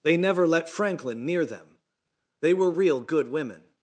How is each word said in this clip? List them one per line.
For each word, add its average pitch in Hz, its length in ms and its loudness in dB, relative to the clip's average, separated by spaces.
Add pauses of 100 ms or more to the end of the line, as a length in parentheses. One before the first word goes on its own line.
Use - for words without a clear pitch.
They 165 140 4
never 180 300 2
let 165 220 2
Franklin 127 560 -4
near 170 200 0
them. 92 320 -16 (640)
They 165 120 4
were 185 180 2
real 160 320 2
good 131 300 -2
women." 127 380 -8 (140)